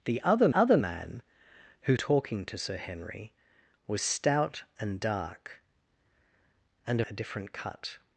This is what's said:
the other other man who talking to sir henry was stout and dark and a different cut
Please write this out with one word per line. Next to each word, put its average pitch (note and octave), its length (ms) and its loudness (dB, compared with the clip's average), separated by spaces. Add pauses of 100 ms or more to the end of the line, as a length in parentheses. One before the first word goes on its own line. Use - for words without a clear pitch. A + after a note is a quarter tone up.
the B2 180 -2
other G#3+ 300 6
other A3 240 6
man E2+ 460 -2 (600)
who C3 160 4
talking A#2+ 460 0
to G#2+ 120 -10
sir G2 200 -6
henry F2+ 560 -10 (540)
was G#2 140 -2
stout D3 640 0 (160)
and G2 220 -4
dark F#2+ 600 -4 (1300)
and A#2+ 220 0
a - 40 -10
different G#2 400 -8
cut - 440 -10 (200)